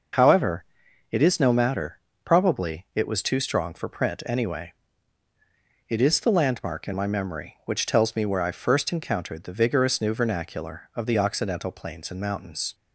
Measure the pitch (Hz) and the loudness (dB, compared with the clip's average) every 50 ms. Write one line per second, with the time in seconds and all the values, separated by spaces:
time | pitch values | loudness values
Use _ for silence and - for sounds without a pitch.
0 | _ _ - - 127 139 170 190 147 95 85 85 - _ _ _ _ _ _ _ | _ _ 4 6 8 8 8 6 4 0 -2 -4 -8 _ _ _ _ _ _ _
1 | _ _ - 113 139 175 - - 139 127 120 120 120 123 135 101 78 - - _ | _ _ 0 4 4 4 4 4 4 4 4 4 2 2 0 -2 -4 -6 -8 _
2 | _ _ _ _ _ - 170 180 190 190 135 - 92 82 80 82 - _ _ 107 | _ _ _ _ _ 4 4 4 4 2 0 0 -2 -4 -4 -6 -10 _ _ -2
3 | - - 107 - - - 131 135 - - - 95 82 87 82 - - 139 - - | -2 0 -2 -4 -2 -2 -2 -2 -2 -2 -2 -2 -2 -2 -8 -8 -10 -10 -4 -4
4 | 139 104 82 - - - 120 127 120 95 82 78 85 87 _ _ _ _ _ _ | -4 -4 -4 -6 -6 -4 -2 -2 -2 -2 -4 -6 -8 -12 _ _ _ _ _ _
5 | _ _ _ _ _ _ _ _ _ _ _ _ _ _ _ _ _ _ 117 107 | _ _ _ _ _ _ _ _ _ _ _ _ _ _ _ _ _ _ 0 2
6 | 123 151 160 - - 240 208 180 147 135 123 - - 90 78 78 - - 95 95 | 2 2 2 2 0 2 2 4 2 2 0 -2 -4 -6 -6 -6 -6 -6 -4 -2
7 | 98 101 104 101 98 95 82 78 80 - _ _ _ - 107 - - - - 117 | -2 0 0 -2 -2 -4 -6 -8 -10 -12 _ _ _ -6 -4 -4 -2 2 4 4
8 | 110 107 - 113 107 101 98 92 87 87 85 - - 117 131 143 - - 175 165 | 4 4 0 -2 -2 0 0 0 -2 -2 -4 -4 0 0 0 2 0 -2 -6 -6
9 | - - 113 92 87 - - 80 - - 92 107 113 120 143 135 127 131 - - | -4 -2 -4 -4 -4 -6 -10 -10 -10 -10 0 2 2 2 4 2 2 2 0 0
10 | 110 107 110 120 120 113 98 87 82 - - 82 80 80 80 80 - _ _ 120 | -2 -2 0 0 0 0 0 -2 -4 -6 -8 -8 -8 -8 -10 -14 -18 _ _ -6
11 | 110 120 117 104 98 101 - - 110 98 90 85 - 95 - - - 82 78 82 | -2 0 2 2 2 2 0 -2 -4 -4 -4 -4 -6 -8 -8 -8 -10 -10 -10 -10
12 | 78 - 90 92 101 101 101 - - 87 80 - - - - _ _ _ | -12 -10 -8 -6 -4 -4 -4 -6 -8 -12 -10 -8 -10 -10 -10 _ _ _